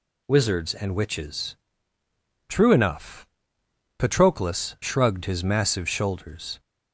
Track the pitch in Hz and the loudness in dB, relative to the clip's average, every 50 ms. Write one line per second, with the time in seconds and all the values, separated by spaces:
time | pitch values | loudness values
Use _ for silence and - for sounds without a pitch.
0 | _ _ _ _ _ - 135 147 127 110 95 87 82 - - - 104 98 90 95 | _ _ _ _ _ 4 4 4 4 4 0 -2 -2 -6 -8 -6 -4 -4 -2 -2
1 | 107 - - - 76 76 - - - - - _ _ _ _ _ _ _ _ _ | -2 -4 -4 -8 -8 -10 -10 -10 -10 -10 -12 _ _ _ _ _ _ _ _ _
2 | _ _ _ _ _ _ _ _ _ _ - - 208 247 208 135 107 90 73 - | _ _ _ _ _ _ _ _ _ _ 2 4 6 6 6 6 4 2 0 -6
3 | - - - - - _ _ _ _ _ _ _ _ _ _ _ _ _ _ _ | -14 -18 -20 -20 -20 _ _ _ _ _ _ _ _ _ _ _ _ _ _ _
4 | - - - - 180 190 175 - 98 87 87 - - - - _ - - - 139 | -2 -2 4 4 4 4 4 2 -4 -4 -4 -4 -8 -8 -12 _ -10 -4 0 2
5 | 127 117 101 92 87 101 92 87 87 95 104 107 107 - - 95 87 - - - | 2 2 0 -2 -4 -4 -4 -2 0 0 0 0 0 0 -2 -4 -4 -6 -4 -2
6 | 107 98 92 90 - 82 78 82 - - - - _ _ _ _ _ _ | -2 -4 -4 -6 -12 -16 -16 -14 -12 -12 -14 -14 _ _ _ _ _ _